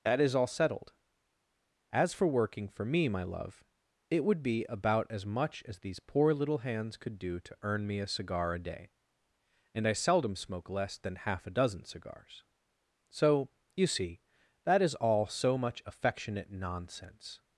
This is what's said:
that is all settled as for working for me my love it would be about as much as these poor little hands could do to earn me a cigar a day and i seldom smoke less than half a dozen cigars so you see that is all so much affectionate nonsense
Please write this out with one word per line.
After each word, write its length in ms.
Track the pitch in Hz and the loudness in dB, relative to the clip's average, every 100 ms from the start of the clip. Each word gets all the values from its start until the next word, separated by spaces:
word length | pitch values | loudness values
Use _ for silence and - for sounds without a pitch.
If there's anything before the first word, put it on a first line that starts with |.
that 180 | 110 127 | 2 4
is 120 | 143 | 4
all 140 | 131 123 | 4 0
settled 460 | - 160 107 - _ _ _ _ _ _ _ _ _ _ | 2 0 0 -10 _ _ _ _ _ _ _ _ _ _
as 240 | 117 175 | 2 2
for 120 | - 180 | 2 2
working 420 | 127 107 - 101 | 4 2 -2 -8
for 180 | - 107 | -6 0
me 220 | 165 147 | 2 2
my 160 | 95 | 0
love 400 | 90 85 - - _ _ _ _ _ | -2 -6 -8 -12 _ _ _ _ _
it 140 | 160 | 2
would 180 | 156 180 | 2 2
be 220 | 131 113 - | 2 0 -2
about 440 | 107 107 110 - | 0 2 2 0
as 160 | 110 101 | -6 -4
much 360 | 110 151 - | -2 -2 -4
as 160 | - - | -14 -10
these 200 | 98 90 | -10 -10
poor 320 | - 143 151 | -2 4 4
little 260 | 147 147 147 | 4 0 -2
hands 380 | 123 110 110 - | -2 -4 -4 -8
could 220 | 120 101 | -10 -6
do 220 | 92 87 | -6 -6
to 180 | - - | -8 -8
earn 240 | 104 104 104 | -2 -2 -2
me 140 | 101 | -4
a 80 | 101 | -4
cigar 460 | - 92 87 87 | -6 -4 -2 0
a 60 | 87 | -2
day 300 | 87 - 87 _ _ _ _ _ _ _ _ | -6 -10 -14 _ _ _ _ _ _ _ _
and 140 | 113 110 | 0 0
i 60 | |
seldom 420 | 107 - 180 120 | 2 4 4 2
smoke 340 | 95 - 90 - | -4 -8 -10 -4
less 300 | 95 98 - | -4 -4 -6
than 160 | 98 | -8
half 320 | 92 - 92 - | -6 -4 -4 -2
a 40 | |
dozen 340 | 92 131 95 | 0 0 0
cigars 580 | - 85 - - - - _ _ _ _ _ _ _ | -14 -16 -16 -18 -18 -20 _ _ _ _ _ _ _
so 420 | - 151 147 131 _ _ - | 4 6 6 2 _ _ 0
you 100 | 185 | 0
see 320 | - 90 85 _ _ _ _ | 0 -4 -8 _ _ _ _
that 180 | - 196 | 2 4
is 140 | 180 - | 4 2
all 320 | 113 107 104 | 4 4 2
so 280 | - 131 | 0 0
much 280 | 131 120 - | 2 -2 -4
affectionate 680 | - - 123 - - 101 - | -16 -2 -2 -2 -6 -6 -6
nonsense 920 | 98 92 90 87 - 92 - - - _ | -8 -6 -6 -10 -14 -16 -18 -18 -18 _